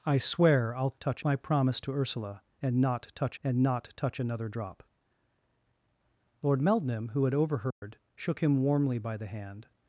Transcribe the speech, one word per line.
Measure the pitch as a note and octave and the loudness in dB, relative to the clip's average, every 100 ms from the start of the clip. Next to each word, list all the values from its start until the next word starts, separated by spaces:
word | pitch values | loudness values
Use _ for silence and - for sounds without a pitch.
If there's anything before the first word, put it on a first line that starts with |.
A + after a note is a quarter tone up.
I | - C#3 | 2 2
swear | - - E3+ C#3 A2+ | 0 4 6 6 2
I'll | B2 C3 _ | -2 -4 _
touch | C#3+ - | -4 -2
my | D3+ C#3 | 0 -2
promise | - D3 C3 A#2+ | 0 2 2 0
to | - | -4
Ursula | C#3 C3 B2 G2+ G2+ _ _ | -2 -2 -4 -8 -10 _ _
and | C3+ B2 | 0 2
not | C3 A#2+ - | 2 0 -8
touch | - B2+ - | -4 -4 -2
and | C#3 B2 | -2 2
not | C3 B2 - | 2 0 -6
touch | - C3 - | -4 -4 -2
another | A#2+ A#2 A2 | -4 -4 -6
drop." | A2+ G2 F2+ - _ _ _ _ _ _ _ _ _ _ _ _ _ _ _ | -6 -8 -12 -20 _ _ _ _ _ _ _ _ _ _ _ _ _ _ _
Lord | C#3+ C#3 | 0 2
Meldnim, | D#3+ A3 C3+ A2+ A2+ | 2 2 0 -4 -4
who | B2+ | 0
had | C3+ | 2
overheard, | C#3 D#3 D3 C3 - G2+ - _ | 2 0 0 -4 -6 -16 -16 _
shook | - - D3+ | -8 -6 0
him | D#3 C3+ | 2 4
warmly | C3+ D3 C#3 A#2+ | 4 2 2 0
by | A2+ G#2+ | -4 -6
the | G#2+ | -6
hand. | G#2+ G2 G2+ - _ | -8 -10 -14 -18 _